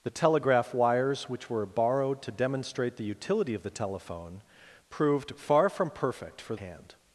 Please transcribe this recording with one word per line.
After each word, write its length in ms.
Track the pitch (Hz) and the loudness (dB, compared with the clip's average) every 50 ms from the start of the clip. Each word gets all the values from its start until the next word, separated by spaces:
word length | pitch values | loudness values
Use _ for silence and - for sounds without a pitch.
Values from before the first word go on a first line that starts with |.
| _ | _
The 60 | 123 | -8
telegraph 640 | - - 170 160 160 151 - 135 127 120 117 - - | -2 2 4 4 4 4 4 6 6 6 4 2 2
wires 560 | 123 120 120 120 123 131 135 143 135 - - | 4 4 6 6 4 2 0 -2 -4 -4 -8
which 200 | 127 117 - - | -8 -8 -6 -4
were 160 | 120 110 104 | -2 -2 -2
borrowed 560 | 95 95 120 113 117 131 139 135 135 139 135 - | -2 0 0 2 2 2 2 0 0 -2 -4 -6
to 80 | - | -10
demonstrate 680 | - 123 127 131 135 135 123 - - - 123 120 - | -2 0 0 0 0 -4 -6 -6 -4 -2 -2 -2 -2
the 60 | - 113 | -4 -6
utility 500 | 104 104 - - - 190 220 196 135 110 | -6 -6 -8 -2 -2 0 0 0 -2 -2
of 80 | 98 | -4
the 80 | - 101 | -4 -8
telephone 720 | - - 113 98 98 92 - - 87 85 85 85 87 98 - _ - - - - - - _ _ | -6 -4 -4 -4 -4 -6 -8 -10 -10 -10 -10 -12 -14 -16 -18 _ -20 -20 -20 -20 -20 -20 _ _
proved 480 | - - 113 110 143 139 131 - 131 | -4 0 2 2 2 0 -2 -8 -14
far 320 | - - - 147 147 180 196 | -14 0 4 4 6 6 4
from 220 | - - 190 156 | 2 0 -2 -2
perfect 500 | - - - 131 117 - 92 82 - - | -2 -2 -2 -2 -2 -4 -12 -14 -14 -16
for 140 | - - 113 | -10 -8 -8
hand. 420 | 101 98 90 82 76 - - - _ _ _ | -8 -8 -14 -14 -16 -18 -20 -20 _ _ _